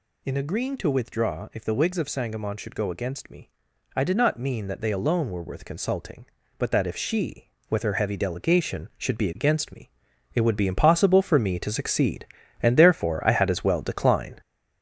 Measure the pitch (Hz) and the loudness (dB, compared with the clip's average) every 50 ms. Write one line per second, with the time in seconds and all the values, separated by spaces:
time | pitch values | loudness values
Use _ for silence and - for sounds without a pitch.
0 | _ _ _ _ _ 143 131 139 139 143 180 233 254 269 277 - - 156 135 131 | _ _ _ _ _ -4 -4 -4 -2 -2 -2 -2 -2 -2 -4 -2 -2 0 0 0
1 | 117 - - 113 113 98 78 82 98 - _ 110 - - 110 117 156 180 180 185 | -2 -2 -2 0 0 0 -2 -4 -10 -10 _ -8 -4 -2 0 2 0 0 0 -4
2 | 147 - - 139 123 113 107 110 104 101 101 101 - - - - 107 95 87 - | -6 -4 -4 -4 -4 -4 -4 -6 -6 -6 -6 -8 -10 -8 -4 -4 -2 -2 -2 -4
3 | 120 127 135 - - - - - - _ _ _ _ _ _ _ _ _ _ - | -4 -6 -6 -8 -12 -16 -18 -18 -18 _ _ _ _ _ _ _ _ _ _ -2
4 | 143 165 190 220 247 202 - 120 123 139 127 113 101 95 95 110 113 110 101 95 | 0 0 2 2 2 0 0 -2 -4 -4 -4 -4 -4 -4 -6 -2 -2 -2 -2 0
5 | 104 143 175 180 151 110 90 87 85 76 71 - - - 82 85 - - 104 87 | 0 0 0 0 -2 -2 -4 -6 -6 -8 -10 -12 -10 -12 -10 -6 -4 -4 -4 -4
6 | - - - - 120 _ _ _ _ _ _ _ 123 117 - 104 92 87 - - | -4 -10 -16 -16 -18 _ _ _ _ _ _ _ -2 0 0 0 0 0 -4 -6
7 | - - - 226 170 98 - - _ _ _ _ _ _ - 107 - 110 98 - | -6 -2 -2 -2 -2 -4 -6 -14 _ _ _ _ _ _ -2 0 0 -2 0 0
8 | 107 95 104 90 101 92 85 - - 160 175 180 160 - - 76 82 - _ _ | -2 -2 0 -2 -2 -4 -4 -4 0 2 2 2 2 -2 -6 -8 -8 -10 _ _
9 | - - 117 113 110 87 85 - - 143 156 160 - - - - - _ _ _ | -4 -4 -2 0 -2 -2 -2 0 0 0 2 0 -2 -8 -12 -18 -20 _ _ _
10 | _ _ _ _ _ _ - 117 113 117 107 107 101 95 90 - - 156 170 165 | _ _ _ _ _ _ 0 2 2 4 4 2 0 2 2 4 4 4 6 6
11 | - 185 180 190 190 - 165 135 110 98 90 87 - - 107 - - - - - | 4 6 6 4 4 4 2 2 2 2 -2 -2 -2 -4 -4 -4 -4 -4 0 2
12 | 139 101 73 - - _ - - - _ _ _ - 117 123 139 165 180 170 - | 2 0 0 -4 -12 _ -20 -20 -20 _ _ _ 2 4 6 8 8 8 6 4
13 | - 82 80 - - - 117 - 95 92 90 - - 98 90 78 - - - - | -2 -2 -2 0 0 0 2 2 2 2 2 2 2 2 2 2 0 -4 -4 2
14 | - 131 110 73 58 - - - _ _ _ _ _ _ _ _ | 2 2 2 2 -2 -10 -14 -18 _ _ _ _ _ _ _ _